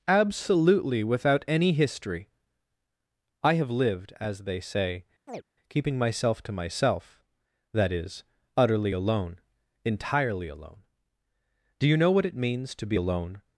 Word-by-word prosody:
Absolutely 185 - +4
without 125 +5 +2
any 165 +4 +4
history! 105 - -2 1.1
I 150 +3 +6
have 155 -7 -1
lived, 115 -7 -1
as 105 -2 -6
they 95 -2 -6
say, 90 -1 -4 0.6
keeping 145 -2 -1
myself 115 -1 0
to 115 - -9
myself, 85 -3 -2 0.5
that 105 -4 +1
is, 90 +1 -6 0.3
utterly 105 -4 +3
alone 95 -2 -2 0.4
entirely 110 -4 -1
alone. 80 +6 -16 1.0
Do 140 - +3
you 155 - +6
know 170 +3 +5
what 195 0 +4
it 185 - -6
means 125 +1 -3
to 110 - -8
be 105 0 0
alone 90 0 -2
110 Hz, 130 wpm, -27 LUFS, 95-145 Hz, 1.1 s, I